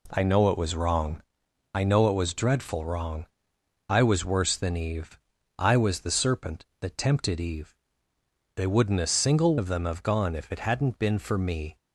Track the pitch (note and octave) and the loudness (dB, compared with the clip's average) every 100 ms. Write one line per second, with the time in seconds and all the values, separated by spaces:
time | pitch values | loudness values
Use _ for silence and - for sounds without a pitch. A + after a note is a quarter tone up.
0 | - - F#2+ G2 G#2 F#2 E2 E2 E2+ E2 | -4 0 2 4 4 2 -4 -2 0 0
1 | D#2 E2 _ _ _ _ _ G2 G2 G#2 | -2 -6 _ _ _ _ _ -2 2 4
2 | A2 G2 F2 - A#2 C3+ - E2+ D#2+ F2 | 4 2 -2 -2 0 0 -2 -6 -4 -6
3 | E2 D#2 D#2 _ _ _ _ _ - G2+ | -6 -8 -10 _ _ _ _ _ 0 2
4 | B2 F#2+ F#2 F#2+ F2+ - F#2 F2 E2 E2 | 4 2 2 0 0 -2 -2 -2 -4 -6
5 | D#2 - _ _ _ - F#2 B2 A2 F2+ | -10 -18 _ _ _ -2 2 4 2 0
6 | F2 - B2+ B2+ F2 D#2+ - _ F2 - | -4 -2 0 -2 -6 -12 -14 _ -10 -4
7 | C3 C#3+ - E2 E2+ D#2+ D#2 _ _ _ | 0 0 0 -4 -4 -6 -10 _ _ _
8 | _ _ _ _ _ - F#2+ G#2+ G#2 G2 | _ _ _ _ _ -4 2 2 4 2
9 | E2 - C3 D3+ E3+ C#3+ F2+ F2 E2+ E2 | 0 0 2 4 4 2 0 -2 -2 -2
10 | - G#2+ F#2 D#2 - - A2 B2 C#3 - | -2 0 0 -4 -8 -6 -2 0 0 0
11 | G#2+ G#2+ - G#2 F#2 E2 D#2 - _ | -2 -2 -2 -2 -2 -4 -8 -12 _